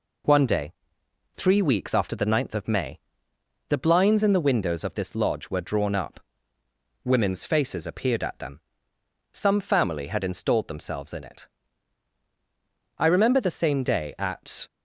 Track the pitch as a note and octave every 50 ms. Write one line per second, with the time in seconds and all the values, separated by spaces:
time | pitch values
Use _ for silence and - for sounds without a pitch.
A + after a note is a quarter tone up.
0 | _ _ _ _ _ - D3 D3 C#3 A#2 G2 D#2+ D2 D2 _ _ _ _ _ _
1 | _ _ _ _ _ _ _ - - F3+ G3 G#3 F#3+ D3+ A#2+ F#2+ - - - G#2
2 | G2 - - G#2 G#2+ G#2 A2 A#2 C3+ - - G#2 - - G#2+ G2 D#2 C2+ D#2 -
3 | _ _ _ _ _ _ _ _ _ _ _ _ _ _ D3 C3 - E3 E3 F3+
4 | F#3+ G#3 A3 G#3 G#3+ G#3 G3 F#3 D3 C#3+ B2+ A2+ F2+ F2+ E2+ E2 - F#2+ _ -
5 | F#2+ - - A2 A2 F#2 D2+ D2+ - - F#2 F#2 F2 - G#2+ G#2 G#2 G2+ G2+ G2
6 | D#2 G#1+ _ - _ _ _ _ _ _ _ _ _ _ _ _ _ _ _ _
7 | _ B2 B2+ A#2+ G#2+ F#2+ F#2 - - - D#3+ D#3 C#3+ - - F2 D#2 E2+ - -
8 | - B2+ A#2+ G2 E2+ C#2 - _ C#2+ C#2 C#2+ D#2 _ _ _ _ _ _ _ _
9 | _ _ _ _ _ _ _ - - G3+ G3+ G#3 F#3+ - G3+ F3+ C3+ F#2 D#2 D2
10 | C#2+ D2+ G2 G#2 F#2 F#2 F2+ - - - B2 A2+ - - D#2 D2+ - - E2 C#2+
11 | C#2+ - - D#2 C#2+ B1+ - - - _ _ _ _ _ _ _ _ _ _ _
12 | _ _ _ _ _ _ _ _ _ _ _ _ _ _ _ _ _ _ _ -
13 | D#3 D#3+ F3 F#3 G#3+ A#3+ B3+ C4+ G3+ F#3 - - E3+ D3+ C#3+ C#3 B2+ C3 A2+ F2
14 | D#2 D2 - - G2 F#2+ - - _ - - - - _ _ _